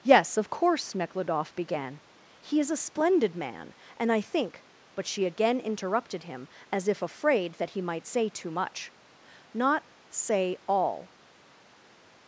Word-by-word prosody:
"Yes, 265 +1 +9
of 215 -1 +1
course," 345 -9 +2
Nekhludoff 170 -3 -2
began. 145 -5 -5 0.4
"He 300 - +1
is 295 +1 +1
a 310 - 0
splendid 315 - +3
man, 175 - -9 0.2
and 230 0 +2
I 225 - +5
think" 215 - -3 0.3
But 195 - -5
she 195 -2 0
again 220 +8 +2
interrupted 215 -3 -2
him, 130 -6 -12 0.2
as 195 0 -1
if 200 -3 +1
afraid 180 - +2
that 170 +4 -4
he - - -1
might 170 -2 -5
say 235 -3 +1
too 190 -3 -7
much 180 +3 -4 0.6
not 270 +7 +2 0.2
say 185 -4 +1
all. 195 -1 0
200 Hz, 145 wpm, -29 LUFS, 175-240 Hz, 0.6 s, Yes